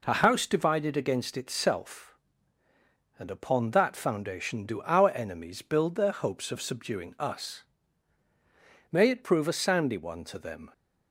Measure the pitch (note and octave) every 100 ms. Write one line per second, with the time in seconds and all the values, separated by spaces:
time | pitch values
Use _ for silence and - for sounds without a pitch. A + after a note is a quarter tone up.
0 | - A2+ G#3 B3 - F3+ D#3+ D#3 D3+ C#3+
1 | C3+ B2+ - C3 - - F#3 F#2+ - -
2 | - _ _ _ _ _ _ _ _ _
3 | _ - - F#2+ - C3 A#2 F#3 F3 -
4 | C#3 G#2 G2+ F#2 - A#2 G#2 G#2+ - F3
5 | G3 - A2 F2 E2 F#2 - D3+ E3 F3
6 | G3+ - A#2 F#2+ - B2 - A#2+ - G2+
7 | E2+ - C#3 - - - _ _ _ _
8 | _ _ _ _ _ _ - - _ E3
9 | A#3 B3 - E3 D3+ D#3+ - F3+ C#3+ G2+
10 | E2 E2+ D#2+ - E2 D#2 D#2 _ _ _
11 | _